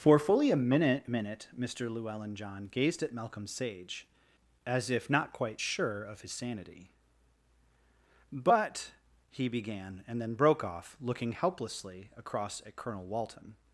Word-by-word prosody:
For 150 Hz, -1 st, +11 dB
fully 200 Hz, -, +6 dB
a -, -, +6 dB
minute 130 Hz, -1 st, +4 dB
minute 110 Hz, -2 st, -3 dB
Mister 125 Hz, -1 st, -3 dB
Llewellyn 110 Hz, -2 st, -6 dB
John 100 Hz, -1 st, -10 dB
gazed 150 Hz, +7 st, +2 dB
at 155 Hz, -, -2 dB
Malcolm 110 Hz, -3 st, -8 dB
Sage, 100 Hz, -4 st, -6 dB, 0.6 s
as 125 Hz, 0 st, +1 dB
if 120 Hz, 0 st, 0 dB
not 140 Hz, +1 st, +4 dB
quite 110 Hz, -4 st, -3 dB
sure 105 Hz, 0 st, 0 dB
of 105 Hz, -1 st, -12 dB
his -, -, -11 dB
sanity. 95 Hz, -7 st, -8 dB, 1.4 s
"But," 210 Hz, -, +4 dB, 0.4 s
he 130 Hz, -2 st, -1 dB
began, 100 Hz, -5 st, -6 dB
and 120 Hz, 0 st, -4 dB
then 115 Hz, 0 st, -4 dB
broke 150 Hz, +2 st, +7 dB
off, 85 Hz, -4 st, -8 dB
looking 120 Hz, -1 st, -2 dB
helplessly 110 Hz, -, -3 dB
across 105 Hz, -3 st, -5 dB
at 105 Hz, -, -17 dB
Colonel 100 Hz, -7 st, -7 dB
Walton. 110 Hz, +1 st, -6 dB
115 Hz, 145 wpm, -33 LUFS, 105-125 Hz, 1.4 s, For